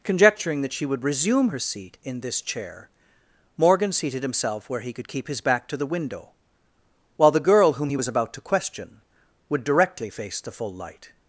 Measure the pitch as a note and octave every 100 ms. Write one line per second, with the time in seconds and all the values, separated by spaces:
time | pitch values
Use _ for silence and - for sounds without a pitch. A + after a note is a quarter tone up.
0 | - F#3 G#3 G#3 E3+ C#3+ C3+ - C#3+ C3+
1 | C3+ C#3 E3+ C4 B3+ C3+ - G#2 F#2 _
2 | B2+ B2+ B2 - - B2 F#2 E2+ - _
3 | _ _ _ _ _ - E3 F#3 G3+ -
4 | D3+ B2+ C3 A#2+ A#2 G#2+ - B2 B2 A#2
5 | A2+ - - C3+ - B2 - C#3 C#3 F3
6 | C#3+ F2+ - _ _ _ _ _ _ _
7 | _ - D3+ D3+ D3+ G#3 F3 C3+ D3 C#3
8 | B2 A#2+ A2+ - - F#3+ - - F#2+ G#2+
9 | _ _ _ _ _ D3 A#2 D3 F#3 -
10 | A2 - G#2 - - - A2 F#2 F2+ -
11 | - _